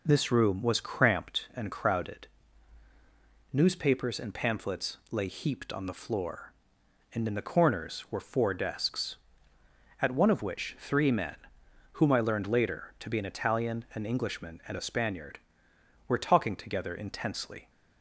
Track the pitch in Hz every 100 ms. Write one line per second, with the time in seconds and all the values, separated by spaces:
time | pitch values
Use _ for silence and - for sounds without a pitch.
0 | 156 147 - 120 110 95 117 110 - -
1 | 123 90 - - - - 104 - 110 92
2 | - - - _ _ _ _ - - -
3 | _ _ _ _ _ 127 180 185 147 127
4 | 123 - 120 - 120 110 - 92 - -
5 | _ 110 98 - 156 127 - 98 95 -
6 | - 107 87 - - _ _ _ _ _
7 | _ 117 113 104 - 175 165 95 73 -
8 | - 101 - 135 107 92 92 - - -
9 | - - _ - _ _ _ _ _ -
10 | 131 131 208 185 101 - - - - 143
11 | 147 113 78 - - - - - - -
12 | 151 127 113 107 101 120 107 85 - _
13 | 117 110 98 - 113 113 117 117 113 113
14 | 107 123 113 - 85 82 - 87 - 123
15 | 113 92 71 - _ _ _ _ _ _
16 | - 120 - 170 - 95 - 95 90 87
17 | 101 - 110 - - - - _ _ _